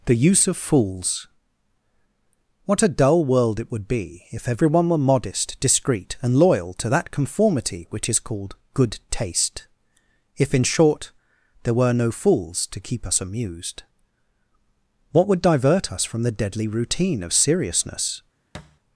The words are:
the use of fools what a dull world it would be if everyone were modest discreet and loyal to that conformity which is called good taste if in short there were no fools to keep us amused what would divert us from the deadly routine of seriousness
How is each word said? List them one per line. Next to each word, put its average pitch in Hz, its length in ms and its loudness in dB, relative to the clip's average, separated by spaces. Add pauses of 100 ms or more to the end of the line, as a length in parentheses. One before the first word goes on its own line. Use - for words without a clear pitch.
the 127 100 2
use 165 320 4
of 185 100 -4
fools 95 680 -2 (1400)
what 196 160 0
a 214 60 4
dull 151 360 4
world 123 360 2
it 117 120 -10
would 107 160 -8
be 107 440 -6
if - 160 -8
everyone 160 420 2
were 170 80 2
modest 131 640 0
discreet - 640 0
and 123 140 2
loyal 120 380 4
to - 140 -6
that 151 220 0
conformity 139 800 -2
which - 180 -4
is 113 100 0
called 98 360 -8 (180)
good 120 240 0 (140)
taste - 560 -4 (680)
if 143 180 0
in 127 80 4
short - 480 2 (520)
there 120 120 0
were 123 180 4
no 120 160 2
fools 107 600 0
to - 120 -10
keep 120 260 -8
us - 140 -2
amused 95 600 -10 (1300)
what 180 160 4
would 185 140 2
divert 160 500 2
us 87 140 -6
from 117 160 -6
the 120 100 0
deadly 104 340 -4
routine 120 560 -2
of 85 120 -6
seriousness - 880 -2 (720)